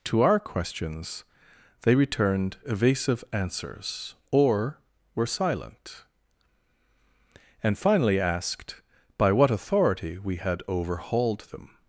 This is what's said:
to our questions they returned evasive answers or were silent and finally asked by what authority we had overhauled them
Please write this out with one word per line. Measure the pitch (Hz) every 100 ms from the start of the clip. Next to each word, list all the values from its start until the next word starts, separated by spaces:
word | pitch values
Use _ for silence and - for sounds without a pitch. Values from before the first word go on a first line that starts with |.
to | - 113
our | 139 208
questions | - 92 85 - 80 80 80 - - _ _ - _ _
they | 117
returned | 127 139 - 101 95 95 -
evasive | - 104 120 135 - 117 -
answers | 107 90 - 65 - - - - - _
or | 139 139 104 117 - _ _ _
were | - 117
silent | - 185 101 57 - - - _ _ _ _ _ _ _ _ _ _ _ _ _ - _ _
and | 110 104
finally | 196 208 117 95
asked | 90 87 - - - - _ _ _ -
by | 101
what | 104 143
authority | 107 - 202 151 92 82 90
we | 98 90
had | 95 85 -
overhauled | 92 85 87 - 117 120 104 -
them | - 92 _